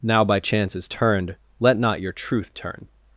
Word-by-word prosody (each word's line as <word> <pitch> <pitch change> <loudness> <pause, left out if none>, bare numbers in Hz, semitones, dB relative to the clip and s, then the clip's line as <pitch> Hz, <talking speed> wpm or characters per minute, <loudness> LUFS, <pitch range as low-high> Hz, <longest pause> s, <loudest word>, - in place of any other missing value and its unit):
Now 110 -1 +4
by 100 -1 +2
chance 100 +1 -1
is 90 +1 -6
turned, 95 -5 0 0.2
let 125 0 +5
not 110 -4 0
your 95 -1 -6
truth - - -5
turn. - - -11
105 Hz, 190 wpm, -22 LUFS, 95-110 Hz, 0.2 s, let